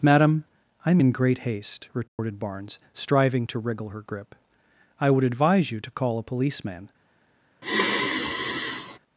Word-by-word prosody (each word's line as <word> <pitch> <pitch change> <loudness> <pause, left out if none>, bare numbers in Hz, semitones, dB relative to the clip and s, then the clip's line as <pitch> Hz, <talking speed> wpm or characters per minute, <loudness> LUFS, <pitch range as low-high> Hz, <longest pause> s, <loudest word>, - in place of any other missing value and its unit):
"Madam, 150 +1 +5 0.4
I'm 175 +2 +4
in 130 -5 +5
great 130 +1 +1
haste," 105 -5 -7
retorted 115 -3 -7
Barnes, 100 -1 -9
striving 135 -3 +2
to 120 - -5
wriggle 110 -2 -6
her 110 +2 -12
grip. 105 -1 -12 0.6
"I 140 - +2
would 135 -1 +4
advise 150 +4 +2
you 110 -1 -7
to 130 - -11
call 120 -1 -3
a 115 - -7
policeman." 110 -8 -5
125 Hz, 130 wpm, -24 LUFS, 110-135 Hz, 0.6 s, Madam